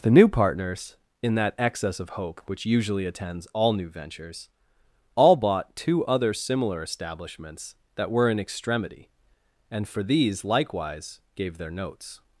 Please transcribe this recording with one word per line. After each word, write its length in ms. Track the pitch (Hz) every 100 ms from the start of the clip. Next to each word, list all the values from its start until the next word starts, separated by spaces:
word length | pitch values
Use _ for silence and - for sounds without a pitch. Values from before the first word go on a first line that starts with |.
The 60 | 113
new 180 | 139 214
partners, 680 | - 98 78 92 90 - _ _ _
in 140 | 120
that 180 | 113 104 -
excess 400 | 120 - 101 90
of 120 | 90
hope 300 | - 87 80 -
which 180 | 98
usually 400 | 110 117 107 98
attends 400 | 92 - 92 87 82
all 200 | 110 113
new 140 | 104 87
ventures, 640 | 85 76 - 80 82 - _ _ _ _ _ _
all 220 | - 156
bought 400 | 170 104 95 -
two 280 | - - 170
other 280 | - 127 117
similar 480 | 104 - 131 113 87
establishments 960 | 80 - 82 82 85 - 78 82 - - _
that 140 | - 104
were 180 | 117 120
in 120 | 107
extremity, 680 | 95 - - 117 92 - - _ _ _ _ _ _
and 180 | 110 104
for 140 | -
these 420 | 98 156 120 98
likewise 760 | 98 120 151 92 78 76 - - _
gave 240 | - 92 82
their 100 | 80
notes. 520 | 87 92 - - - _ _